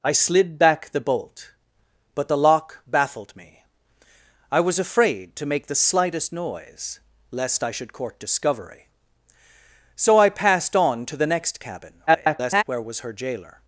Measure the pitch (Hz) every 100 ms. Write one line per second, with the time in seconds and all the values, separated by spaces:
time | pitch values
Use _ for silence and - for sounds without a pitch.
0 | 139 151 - 180 180 156 165 151 - 147
1 | 123 123 - - - _ _ _ _ _
2 | _ - 139 147 151 156 - - _ 143
3 | 139 117 101 95 80 _ _ _ _ _
4 | _ _ _ _ _ 156 175 180 180 -
5 | 226 104 90 - 147 147 - 143 - 185
6 | 180 160 - 170 170 87 - - - -
7 | _ _ _ 127 127 - 117 113 120 -
8 | 120 - - - 151 120 87 - _ _
9 | _ _ _ _ _ _ _ _ _ -
10 | - 220 202 202 208 185 - 196 160 117
11 | 123 139 151 165 165 - - 95 - _
12 | - 131 156 151 123 196 196 123 113 113
13 | 120 104 131 117 80 -